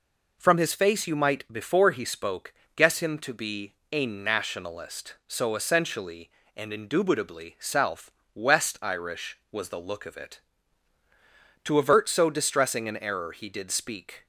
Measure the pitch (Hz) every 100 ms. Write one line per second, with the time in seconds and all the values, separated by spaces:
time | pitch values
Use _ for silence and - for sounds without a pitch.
0 | _ _ _ _ - 170 160 - 196 220
1 | - 151 143 139 - 113 - 180 196 123
2 | 117 - 104 90 - _ _ - 160 -
3 | 165 151 - 113 107 104 101 _ _ 151
4 | 127 101 101 110 - 101 90 85 80 -
5 | - - _ - 120 107 - 170 151 117
6 | 92 85 82 _ _ - 107 107 104 151
7 | 185 123 90 82 82 _ - 143 113 82
8 | - _ _ - 120 156 - - 104 92
9 | 87 85 - - _ 107 90 87 90 104
10 | - - - - _ _ _ _ _ _
11 | _ _ _ _ _ _ - 147 131 214
12 | - - 165 147 - 139 131 120 110 107
13 | 104 95 85 - 104 107 92 - - 101
14 | - -